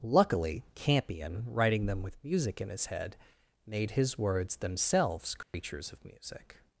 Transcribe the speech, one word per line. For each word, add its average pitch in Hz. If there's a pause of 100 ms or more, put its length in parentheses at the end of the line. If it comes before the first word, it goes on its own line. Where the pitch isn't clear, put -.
Luckily, 113 (100)
Campion, 92
writing 113
them 98
with 95
music 147
in 101
his 98
head, 90 (500)
made 107
his 131
words 92
themselves 92
creatures -
of -
music. - (180)